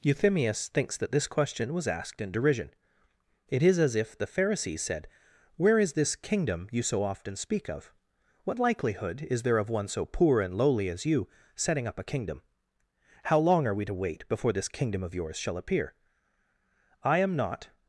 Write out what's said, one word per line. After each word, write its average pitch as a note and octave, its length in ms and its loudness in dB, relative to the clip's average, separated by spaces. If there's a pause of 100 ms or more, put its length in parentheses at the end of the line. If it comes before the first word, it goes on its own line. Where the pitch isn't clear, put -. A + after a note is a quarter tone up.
Euthymius C#3+ 640 2
thinks - 280 -2
that - 160 -2
this D3 160 0
question C#3+ 460 -2
was E3 140 -2
asked - 340 -6
in F#2+ 100 -6
derision. A#2 380 0 (760)
It C3 140 0
is F3+ 160 6
as C#3 180 2
if A2 220 -2
the - 80 -2
Pharisees F#3 560 -2
said," D#2 260 -6 (480)
where G#3+ 220 4
is G3+ 140 2
this D3+ 240 0
kingdom G2+ 560 -2
you A#2+ 100 0
so G#2 200 0
often G2 340 -4
speak - 340 -4
of? - 220 -10 (540)
what - 120 -4
likelihood C3+ 720 0
is A#2+ 140 -2
there A#2+ 140 4
of G#2+ 120 0
one G#2 160 -2
so G2 180 -4
poor C#3+ 360 4
and F#2 160 -2
lowly A#2 320 2
as F2+ 180 -6
you D3+ 220 0 (260)
setting C#3+ 320 -2
up G#2 140 -6
a F#2 40 -10
kingdom? F2+ 380 -6 (840)
How D#3+ 140 2
long D#3+ 280 4
are G#2 80 0
we G#2 100 -2
to G2+ 100 -4
wait F2+ 340 -4
before A2+ 240 0
this F#2+ 160 -2
kingdom G2 360 -4
of F2 100 -8
yours E2 220 -6
shall F2 220 -6
appear G#2+ 360 -4 (1120)
I D3+ 160 2
am F#3+ 160 2
not A2+ 340 -4 (180)